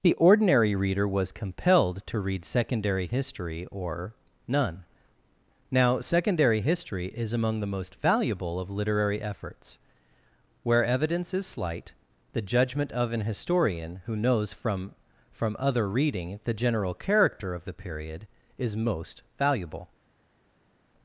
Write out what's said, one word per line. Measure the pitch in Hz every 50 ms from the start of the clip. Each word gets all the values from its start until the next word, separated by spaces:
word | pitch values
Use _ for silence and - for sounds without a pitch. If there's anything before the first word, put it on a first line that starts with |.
| -
The | 180 -
ordinary | - 165 180 208 214 214 190 147 120 110 107 101
reader | 95 98 95 95 98 101
was | 101 95 98 92 -
compelled | - - 107 98 - - - 180 185 165 107 90 87 95 _
to | - - 110
read | 95 98 95 92 90
secondary | - - 123 117 - 135 110 98 104 95 95 92
history | 82 117 131 131 - - - 90 85 80 82 90 -
or | - 98 90 87 80 85 90 107 - _ _ _ _ _ _
none. | - 127 143 131 92 82 90 87 _ _ _ _ _ _ _ _ _ _ _ _ _ _ _ _ _
Now | 131 127 127 123 127 117
secondary | - - 170 170 170 214 185 156 147 120 110 110
history | 98 135 180 - - - 104 92 87 92 -
is | 117 117 107 117
among | 117 113 110 113 110
the | 104
most | 101 98 95 90 - - -
valuable | - 156 202 247 226 135 104 90 95 85 85 90
of | 92 95
literary | 98 101 104 107 104 104 104 104 101 -
efforts; | 104 104 101 - - 76 - _ - - - _ _ _ _ _ _ _ _ _ _ _ _ _ _ _ _ _ _
where | 117 117 120 110
evidence | 110 123 127 147 147 165 175 175 - -
is | 190 196
slight, | - - - 95 85 85 - - - - _ _ _ _ _ _ _
the | _ 117
judgment | 104 92 117 120 131 127 - 147 143 -
of | - 123 123 113
an | 117 113
historian | 101 113 104 - - - 175 180 156 107 87 82 80 80 87 95 -
who | - 110
knows | 107 107 127 127 110 107 -
from | - - - 117 101 92 92 101 - _ _ _ _ _ _ _
from | _ - 120 110 107 -
other | 131 139 123 120 107 98
reading | 98 127 151 151 107 95 85 87 98 104 _
the | 120 113
general | 104 120 120 117 110 98 92 90
character | _ - - 202 214 190 143 - - - 92
of | 90 87 -
the | 98 87
period, | - - 92 80 78 78 80 80 87 107 - _ _ _ _ _
is | - 127 113 104
most | 110 113 117 92 80 85 - - - _ _ _
valuable. | _ 139 143 143 107 90 80 - 80 - _ _ _ _ _ _ _ _ _ _ _ _ _ _ _ _ _ _ _ _ _ _ _